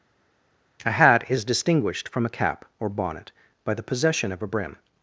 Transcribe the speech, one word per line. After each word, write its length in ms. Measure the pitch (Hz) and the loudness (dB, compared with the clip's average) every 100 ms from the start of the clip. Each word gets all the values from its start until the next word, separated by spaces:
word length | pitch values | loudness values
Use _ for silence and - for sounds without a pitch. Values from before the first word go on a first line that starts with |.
| _ _ _ _ _ _ _ _ | _ _ _ _ _ _ _ _
A 100 | 117 | -4
hat 360 | 104 147 117 - | 6 6 6 2
is 160 | 127 | -2
distinguished 640 | 107 120 - 160 101 87 - | 0 -2 2 2 2 -4 -6
from 160 | 123 | -4
a 60 | 113 | -4
cap 340 | - 90 73 - _ | 0 -2 -2 -14 _
or 100 | 107 | -6
bonnet 440 | 101 90 78 - _ _ _ | -2 -4 -6 -16 _ _ _
by 100 | - | -4
the 80 | 107 | -4
possession 480 | - 123 160 160 104 | -4 0 0 0 -4
of 100 | 92 | -6
a 60 | |
brim. 320 | 101 107 82 71 _ _ | -4 -4 -6 -12 _ _